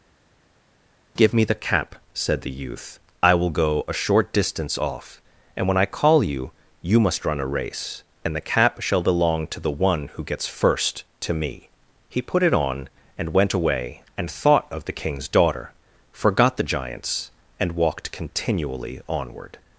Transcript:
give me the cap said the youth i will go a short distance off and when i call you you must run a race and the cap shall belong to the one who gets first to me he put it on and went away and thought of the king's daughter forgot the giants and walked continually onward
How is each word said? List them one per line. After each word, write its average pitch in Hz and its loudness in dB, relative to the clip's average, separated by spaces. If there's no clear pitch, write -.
give 110 6
me 113 4
the 107 0
cap - -2
said - -2
the 67 -6
youth 65 -10
i 90 6
will 87 4
go 76 0
a 85 -4
short - 0
distance 87 -2
off - -6
and 98 0
when 95 2
i 98 4
call 151 4
you 67 -4
you 98 4
must 98 2
run 76 0
a 67 -2
race - -6
and 80 -2
the 76 -4
cap - 2
shall 92 0
belong 85 2
to - -10
the 80 0
one 76 0
who 78 -8
gets - -6
first - 0
to - -4
me 76 -4
he 127 -2
put 180 0
it 165 4
on 69 0
and 85 -2
went 95 2
away 69 -2
and 87 -4
thought - 2
of 78 -6
the - -8
king's 71 -6
daughter 80 2
forgot 120 2
the 87 -2
giants 64 -6
and 87 -2
walked 82 0
continually 65 -4
onward 58 -6